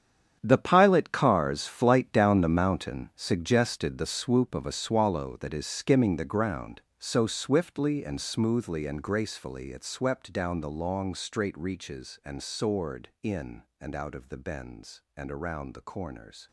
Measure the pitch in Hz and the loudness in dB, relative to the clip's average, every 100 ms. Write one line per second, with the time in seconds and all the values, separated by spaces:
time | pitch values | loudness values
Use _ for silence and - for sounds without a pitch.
0 | _ _ _ _ 110 127 - 180 196 180 | _ _ _ _ 4 4 8 8 8 6
1 | - - 135 95 69 73 - - 120 127 | 2 2 4 6 4 -2 -6 2 6 6
2 | - 113 104 101 85 85 92 90 - 67 | 4 4 6 6 6 4 2 0 -4 -10
3 | 62 - - 92 82 120 120 - 78 65 | -12 -12 -2 -2 4 4 4 -2 -6 -4
4 | 82 - - 123 123 82 71 - - 113 | -6 -4 2 2 2 -4 -6 -8 -2 2
5 | 107 82 67 58 76 78 - - - 135 | 2 0 -6 -8 -6 -6 -6 -8 2 4
6 | 113 80 71 104 110 73 57 58 _ _ | 4 0 -2 0 0 -4 -8 -16 _ _
7 | - 127 113 - - 143 175 - 147 147 | -2 0 0 -4 0 0 0 -4 -2 -2
8 | 147 143 - - 113 120 110 80 73 76 | -6 -8 -6 -2 0 0 -2 -6 -4 -6
9 | 76 107 107 - 65 65 65 64 - - | -4 -4 -4 -8 -12 -12 -12 -12 -12 -4
10 | 131 131 - 92 87 87 76 76 87 95 | -2 -2 -6 -4 -2 -2 -4 -4 -4 -2
11 | 95 82 - 117 101 - 90 90 - 67 | -4 -6 -6 -2 -2 -4 -8 -8 -10 -12
12 | 64 - 73 69 - - 110 101 80 64 | -12 -16 -12 -10 -10 -4 -2 -2 -4 -8
13 | 60 _ 110 95 64 57 _ _ 73 71 | -14 _ -6 -6 -8 -14 _ _ -10 -8
14 | 73 69 62 67 65 73 62 57 - - | -8 -10 -14 -12 -8 -10 -10 -16 -18 -20
15 | _ - 69 71 85 78 67 60 - 107 | _ -12 -10 -6 -6 -6 -8 -12 -12 -10
16 | 82 58 55 - - | -10 -10 -18 -20 -20